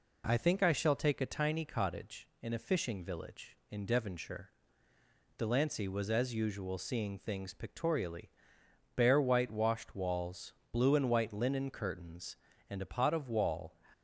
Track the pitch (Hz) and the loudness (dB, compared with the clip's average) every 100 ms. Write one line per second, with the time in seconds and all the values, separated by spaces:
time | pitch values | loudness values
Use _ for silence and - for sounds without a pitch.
0 | _ _ - 117 170 190 180 156 160 143 | _ _ 0 2 4 4 2 4 2 4
1 | 151 139 131 - 151 160 160 - 95 90 | 2 0 -4 0 0 0 -4 0 0 -2
2 | 98 - - _ 117 117 - 180 - 98 | -10 -14 -18 _ -6 -6 -2 -2 0 -4
3 | 90 85 85 - - _ _ 104 98 120 | -4 -6 -6 -14 -20 _ _ -6 0 0
4 | 110 87 - 90 95 _ _ _ _ _ | 0 -8 -8 -10 -10 _ _ _ _ _
5 | _ _ _ - 110 123 151 - 98 95 | _ _ _ -4 0 2 0 -2 -2 -2
6 | 101 113 127 113 110 101 92 92 - 120 | 0 2 2 0 0 -2 -4 -4 -2 -2
7 | 104 98 - 98 95 - 104 - 165 151 | -2 -4 -4 -4 -6 -8 -12 -4 -2 0
8 | 90 85 - _ - - _ _ _ - | -2 -6 -12 _ -20 -20 _ _ _ 2
9 | 120 143 131 123 123 110 110 113 - 98 | 6 6 6 2 2 2 2 0 -6 -4
10 | 92 90 87 90 - _ _ 120 131 143 | 0 0 -2 -6 -16 _ _ 2 4 4
11 | 131 117 110 104 127 139 135 - 104 85 | 4 2 2 0 0 0 -4 -4 -4 -4
12 | 85 87 - - _ _ _ 98 95 - | -10 -10 -12 -14 _ _ _ -6 -4 0
13 | 135 160 131 110 92 80 85 _ - - | 0 0 0 2 2 0 -8 _ -20 -20